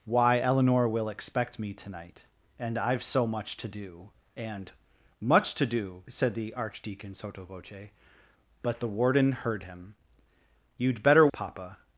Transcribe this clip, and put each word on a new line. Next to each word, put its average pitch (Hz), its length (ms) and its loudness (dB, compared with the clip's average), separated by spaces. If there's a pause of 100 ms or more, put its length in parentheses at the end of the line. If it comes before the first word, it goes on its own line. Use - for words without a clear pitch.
"Why, 123 340 4
Eleanor 127 480 4
will 110 220 -2
expect - 500 -4
me 104 140 -6
tonight; 90 500 -14 (360)
and 113 180 -4
I've 117 260 0
so 123 240 2
much 110 300 -4
to - 100 -8
do; 95 420 -12 (260)
and" 107 360 -10 (500)
"Much 151 320 4
to 143 140 0
do!" 98 420 -4
said 120 240 0
the 110 220 -6
archdeacon 107 580 -8
sotto 98 320 -10
voce; 95 440 -16 (760)
but 120 160 -2
the 117 100 -4
warden 127 420 4
heard 113 300 -4
him. 92 320 -16 (840)
"You'd 123 240 0
better 151 240 8
papa." 95 520 -4 (200)